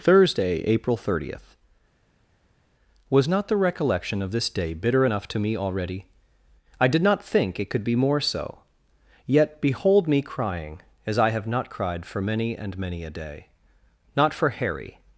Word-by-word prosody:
Thursday, 170 - +5
April 115 +2 +1
thirtieth. - - -5 1.5
Was 135 0 +5
not 195 +5 0
the 220 - +1
recollection 145 - 0
of 95 +1 -6
this 115 0 0
day 85 -7 -4
bitter 120 +11 +2
enough 105 -5 0
to 110 - -4
me 105 +1 -1
already? 95 -2 -5 0.7
I 125 - +7
did 160 +6 +2
not 200 -1 +4
think 90 0 0
it 100 - -4
could 120 -6 -3
be 120 - +1
more 140 +4 +2
so. 145 0 -3 0.7
Yet 150 +2 +3
behold 195 +7 +4
me 140 -2 +3
crying 85 - -6 0.2
as 110 +2 -2
I 110 - +6
have 110 -1 -4
not 125 +3 -2
cried 90 -4 -5
for 100 - -5
many 115 +3 -2
and 95 -3 -9
many 90 -3 -6
a 80 - -10
day. 75 -2 -12 0.7
Not - - +4
for - - +1
Harry - - -6
110 Hz, 165 wpm, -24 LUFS, 95-140 Hz, 1.5 s, I